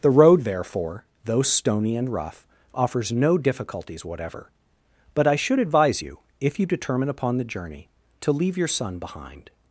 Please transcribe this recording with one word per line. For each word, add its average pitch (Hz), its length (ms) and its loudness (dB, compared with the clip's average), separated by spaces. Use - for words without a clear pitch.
The 147 80 4
road, 151 360 8
therefore, 90 600 -6
though 120 180 0
stony 107 520 0
and 123 160 -4
rough, 82 360 -8
offers 123 380 -2
no 143 260 2
difficulties 123 680 -4
whatever; 82 480 -10
but 147 140 2
I 147 80 4
should 262 240 0
advise 151 460 2
you, 69 180 -12
if 139 200 -2
you 190 80 0
determine 139 420 -2
upon 127 300 -2
the 127 60 -4
journey, 85 440 -12
to 156 100 0
leave 180 280 0
your 165 100 -2
son 90 300 -6
behind." 71 500 -14